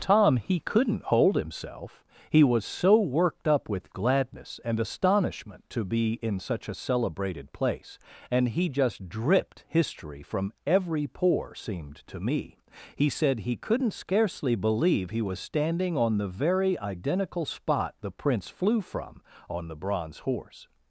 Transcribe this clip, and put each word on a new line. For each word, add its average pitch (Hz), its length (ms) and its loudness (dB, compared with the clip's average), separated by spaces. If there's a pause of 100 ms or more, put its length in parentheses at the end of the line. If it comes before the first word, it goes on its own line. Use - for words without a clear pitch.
Tom 190 360 6
he 175 220 0
couldn't 240 440 0
hold 147 320 4
himself 107 680 -6 (260)
he 156 140 6
was 120 220 4
so 202 340 4
worked 165 480 0
up 151 220 2
with 98 240 -4
gladness 127 720 -2
and 117 140 0
astonishment 151 920 0
to 113 160 -2
be 113 360 2
in 104 180 -2
such - 300 -6
a 95 60 -6
celebrated 98 760 -4
place, - 480 -4 (300)
and 123 180 2
he 156 220 0
just 123 400 -2
dripped 120 580 0
history 76 560 -2
from 98 300 -2 (120)
every 165 420 0
pore, - 480 0
seemed 78 520 -8
to 90 140 -8
me. 117 340 -2 (400)
He 147 140 2
said 135 320 0
he 113 160 -2
couldn't 240 340 0
scarcely 185 640 0
believe 110 540 2
he 113 120 -2
was 95 200 -2
standing 165 560 -2
on 113 220 2
the 101 100 -2
very 180 500 0
identical 131 640 -2
spot 127 560 -2
the 98 120 -6
prince 120 360 -2
flew 220 320 0
from - 420 -8 (280)
on 87 180 -4
the 80 80 -6
Bronze 85 440 -4
Horse. - 500 -6 (200)